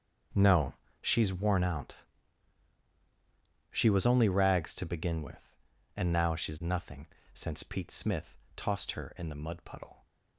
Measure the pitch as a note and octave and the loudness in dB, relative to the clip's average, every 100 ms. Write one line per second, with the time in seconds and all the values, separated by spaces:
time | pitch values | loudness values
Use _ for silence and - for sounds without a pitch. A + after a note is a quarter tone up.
0 | _ _ _ G#2 G2 E2+ C2 - _ _ | _ _ _ 4 6 6 4 -6 _ _
1 | - - G2+ F#2+ G#2 F#2+ F2+ D#2 - - | -2 0 0 0 0 2 2 -2 -6 -18
2 | _ _ _ _ _ _ _ _ _ _ | _ _ _ _ _ _ _ _ _ _
3 | _ _ _ _ _ _ _ - A2+ G2 | _ _ _ _ _ _ _ 0 2 4
4 | A#2+ B2 A2 F#2+ F#2+ F#2 D#2+ - D#2+ E2 | 4 4 4 4 4 2 0 -6 -4 -4
5 | F2 E2 C#2+ - - _ _ _ _ - | -2 -2 -4 -12 -20 _ _ _ _ -4
6 | F2+ E2+ E2+ E2 - D#2 E2+ F2+ - C#2+ | 0 2 0 -2 -4 -6 -2 -4 -4 -14
7 | C#2+ - - - - D#2 - - E2+ - | -16 -20 -18 -8 -6 -6 -6 -6 -6 -4
8 | A2 F2 - - - - - G2+ - - | -2 -2 -6 -20 -18 -8 -4 -4 -4 -6
9 | C#2 - E2+ D2 D#2 F2 - - - - | -8 -6 -6 -4 -6 -8 -10 -14 -14 -18
10 | _ _ _ | _ _ _